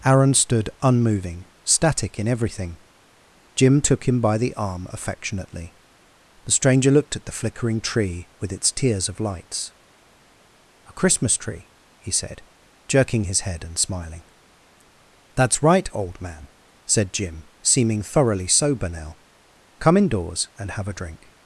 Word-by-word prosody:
Aaron 135 +1 +5
stood 110 -6 +3
unmoving, 105 -9 0 0.2
static 140 - +2
in 105 -1 -4
everything. 100 -8 -4 0.8
Jim 130 +2 +5
took 135 -1 +1
him 125 -1 +2
by 110 -2 +1
the 125 +3 -2
arm 95 -4 -7
affectionately. 85 -3 -9 0.7
The - - +5
stranger 135 0 +4
looked 145 +1 +3
at - - -13
the - - -8
flickering 115 0 -4
tree, 95 -5 -3
with - - -8
its - - +2
tiers 105 -9 -1
of 90 - -13
lights. 100 -6 -6 1.1
"A - - -23
Christmas - - +3
tree," - - -13 0.3
he - - -14
said, - - -2 0.5
jerking 125 -5 +2
his 95 -1 +1
head 85 -4 -9
and 85 -2 -14
smiling. 85 -4 -3 1.1
"That's 130 +1 +2
right, 175 +4 +5
old 95 -4 -8
man," 80 -6 -14 0.4
said 100 -5 +2
Jim, 80 -7 -6
seeming 110 -4 +3
thoroughly 105 - 0
sober 135 - +3
now. 80 -1 -14 0.6
"Come 160 +5 +5
indoors 90 - 0
and 100 -2 -10
have 105 +2 -8
a 105 - -7
drink." 85 -4 -15
105 Hz, 145 wpm, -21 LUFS, 90-130 Hz, 1.1 s, Aaron